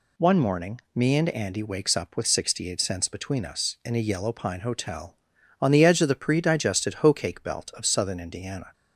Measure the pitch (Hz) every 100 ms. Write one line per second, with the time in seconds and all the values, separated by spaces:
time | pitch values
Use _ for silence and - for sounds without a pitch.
0 | _ _ 170 190 110 90 90 120 _ 117
1 | 123 143 165 - 98 101 107 95 - -
2 | 85 - - - - - 90 90 - 95
3 | - 101 - 139 82 - - - 123 117
4 | 107 92 107 113 101 90 117 117 - 78
5 | 80 _ _ _ _ _ 135 147 165 175
6 | 156 131 - 156 170 160 107 92 - -
7 | 156 147 95 - 85 71 - - - -
8 | 98 87 85 87 95 95 - _ _